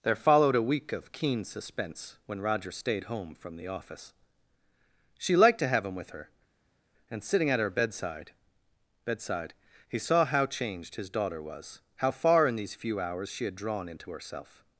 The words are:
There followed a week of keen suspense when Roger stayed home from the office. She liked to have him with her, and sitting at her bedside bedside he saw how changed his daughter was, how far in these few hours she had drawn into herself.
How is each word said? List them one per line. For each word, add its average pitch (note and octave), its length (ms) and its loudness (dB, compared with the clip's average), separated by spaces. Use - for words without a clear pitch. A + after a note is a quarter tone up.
There A2+ 120 4
followed D3 400 6
a A#2 80 4
week C3 300 -2
of F2+ 180 -8
keen B2 340 -2
suspense - 800 -8
when G2+ 160 -6
Roger G#2 300 0
stayed G2+ 320 -2
home G2 320 -6
from E2+ 200 -12
the F2 120 -10
office. F2 460 -10
She - 160 2
liked A3+ 240 8
to C#3+ 80 2
have A#2+ 180 2
him F#2+ 80 -4
with F2+ 160 -8
her, D2+ 220 -14
and G#2+ 140 -8
sitting E3 260 2
at B2+ 100 4
her G#2 120 2
bedside F#2 640 -4
bedside F#2 480 -6
he A#2 100 -4
saw E3 260 4
how C#3 220 0
changed F#2+ 500 -6
his G2 120 -8
daughter F#2 320 -2
was, D2 400 -14
how C3 140 2
far E3 380 6
in A#2 80 -2
these G#2 180 -6
few A2 240 -4
hours F2+ 300 -4
she - 160 -6
had F#2 100 -4
drawn G2+ 320 -6
into E2+ 240 -12
herself. - 540 -12